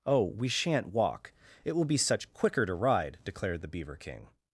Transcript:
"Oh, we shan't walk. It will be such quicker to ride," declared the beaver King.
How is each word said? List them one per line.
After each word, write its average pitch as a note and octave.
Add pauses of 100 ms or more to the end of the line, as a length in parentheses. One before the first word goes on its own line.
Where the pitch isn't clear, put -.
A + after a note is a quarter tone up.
"Oh, C3
we G#2
shan't C3+
walk. F#2 (340)
It -
will E3
be C#3+
such -
quicker C3+
to F2+
ride," F2
declared F#2
the D#2
beaver D2+
King. A#1 (240)